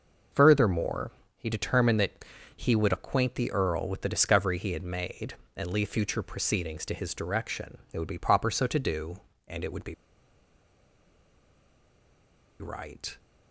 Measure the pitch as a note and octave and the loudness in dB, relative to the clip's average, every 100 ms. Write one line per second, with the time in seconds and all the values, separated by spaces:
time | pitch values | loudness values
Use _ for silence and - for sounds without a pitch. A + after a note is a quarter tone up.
0 | _ _ _ - D3 C#3+ G#2+ E2+ - G1+ | _ _ _ 6 8 8 6 2 -2 -4
1 | A#2+ - _ _ A#2 A2+ - B2+ A#2+ A2 | -6 -10 _ _ -6 -4 2 4 4 4
2 | G2+ - - - - - - A2 G#2 F#2+ | 0 -4 -20 -20 -20 -4 2 4 4 0
3 | - C3 B2+ - A#2+ G2+ F#2 E2 F2 F#2+ | -2 0 0 0 -2 2 2 0 -2 -2
4 | G#2 G2+ - G#2 F#2+ F2+ G#2 E2 F2+ F2 | -2 0 4 4 4 -2 -2 -4 -4 -4
5 | F2+ - A2 - - - F2 G#2 G#2 A2+ | -6 -8 -10 -10 -16 -8 -2 -2 0 0
6 | G#2 - - - - G2 D#2+ D#2 - - | -2 -2 -6 -6 -2 -2 -2 -8 -6 -6
7 | F2 - E2 G#2 - - - - - - | -6 -6 -2 -4 -4 -8 -10 -14 -10 -6
8 | E2 F2 - G2+ A2+ - B2+ D3+ B2 D#2 | -6 -4 2 2 2 0 0 0 0 -2
9 | D#2 F#2 - _ _ E2 E2 F2 - - | -6 -10 -16 _ _ -8 -6 -6 -10 -14
10 | _ _ _ _ _ _ _ _ _ _ | _ _ _ _ _ _ _ _ _ _
11 | _ _ _ _ _ _ _ _ _ _ | _ _ _ _ _ _ _ _ _ _
12 | _ _ _ _ _ _ F2 - - - | _ _ _ _ _ _ -10 -8 -10 -12
13 | - - _ _ _ | -14 -14 _ _ _